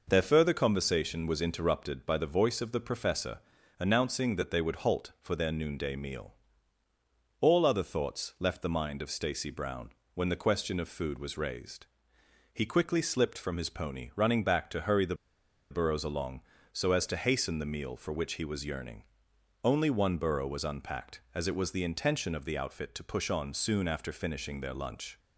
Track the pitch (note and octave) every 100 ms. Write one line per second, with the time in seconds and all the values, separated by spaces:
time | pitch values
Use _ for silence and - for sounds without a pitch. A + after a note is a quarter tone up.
0 | - F#2+ - D3+ E3 E3 A#2+ G2 - E2+
1 | D2+ E2 D#2+ D#2 E2+ E2+ E2 D#2 - C2
2 | C#2+ D#2+ D2+ F2 A2+ - A2+ A#2 - A#2
3 | G2 E2 - A1 _ _ _ _ F#2 A2+
4 | B2+ - B2+ F#2 - E2+ E2 D#2 A#2+ F2
5 | - _ - E2 D#2+ D#2 D2+ C#2 C#2+ C#2
6 | C#2 B1+ G1+ _ _ _ _ _ _ _
7 | _ _ _ _ D3 F3 D#3 G2+ E2+ E2
8 | C#2+ - - _ F2+ - E2+ E2 D2+ C#2+
9 | C#2+ - D#2 C#2 D2 C2+ C2+ C2 A#1 _
10 | _ - F2 F2 A2+ G2+ - F2+ E2 -
11 | D#2+ C2+ C#2+ - D2 B1 - - - _
12 | _ _ _ _ _ - A2 F3 E3+ E3+
13 | D#3 - A#2 - - F2 D#2+ - D#2 C2
14 | A#1+ - A2 A#2 F#2+ E2+ - E2 D#2 G2+
15 | F#2 F2 _ _ _ _ _ E2+ E2 D2+
16 | D2+ C#2+ C2 C2+ _ _ _ - F#2+ F2+
17 | - E2+ B2 B2+ - D#2+ D2 D2+ C2+ B1+
18 | - D#2 D#2+ - D#2 D2 C#2+ C#2 B1 A1
19 | - _ _ _ _ _ A#2 D3 D#3 A2+
20 | G2 E2+ D#2+ C#2+ C#2 C#2+ D#2 C#2+ - C2
21 | - - _ F2+ E2+ F2 F#2 F#2+ F2 E2
22 | D3 D3+ - D#2 C#2+ C#2+ C2+ - D2 -
23 | - G2+ - F2 C#2 C2+ - G2+ F2 D#2
24 | - - F2 C#2+ - C#2 C2+ C2 C2+ A1
25 | - - _